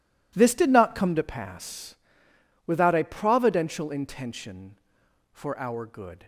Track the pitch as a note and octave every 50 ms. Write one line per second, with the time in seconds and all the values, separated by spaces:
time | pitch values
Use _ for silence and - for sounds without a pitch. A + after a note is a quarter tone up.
0 | _ _ _ _ _ _ _ F3+ A#3 A#3+ - - F4+ C4+ B3+ A#3+ A3 - - -
1 | G3+ F3+ E3+ D#3 D3+ - - A#2+ G2+ G2 F#2 F2 - - - - - - - _
2 | _ _ _ _ _ _ _ _ _ _ _ _ _ - E3+ D#3 F3 F3 E3+ D#3+
3 | D#3 - - - G#3 G#3+ A#3 B3+ B3 A#3 F#3 F3 D#3+ D#3+ - - D#3 D3+ C#3+ C#3+
4 | C#3 - - - C3+ A#2+ A2+ - - A2+ F#2 F#2 F#2+ F#2+ G2+ _ _ _ _ _
5 | _ _ _ _ _ _ _ - - D3 C3+ - C3 B2 A#2 A#2 A2+ A2 - A2
6 | G2+ F2+ E2 - -